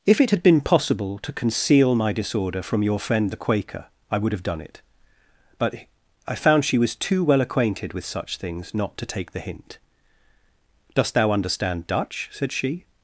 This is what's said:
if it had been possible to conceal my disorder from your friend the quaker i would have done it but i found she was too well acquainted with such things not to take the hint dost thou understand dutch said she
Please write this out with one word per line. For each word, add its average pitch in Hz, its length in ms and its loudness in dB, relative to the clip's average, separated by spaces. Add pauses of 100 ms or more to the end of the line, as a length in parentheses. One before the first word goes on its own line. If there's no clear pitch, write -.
if 214 140 6
it 262 120 4
had 185 100 2
been 170 200 8
possible 104 580 0
to - 120 -12
conceal 127 640 2
my 110 160 0
disorder 95 500 -4
from 107 200 -2
your 104 180 0
friend 110 300 0
the 95 80 -6
quaker - 480 -4 (240)
i 104 80 0
would 104 140 0
have 92 120 -6
done 85 160 -4
it - 220 -16 (800)
but 117 160 -2 (520)
i 123 80 -6
found 151 300 4
she - 120 0
was 117 180 2
too 185 300 -2
well 139 180 4
acquainted 110 520 -2
with 92 120 -6
such - 320 -8
things 87 360 -8
not 104 240 -4
to - 80 -8
take - 260 -8
the - 80 -8
hint - 380 -12 (1160)
dost 123 200 0
thou 107 180 4
understand 90 540 -2
dutch - 460 -6
said 135 200 -6
she 147 340 -6 (180)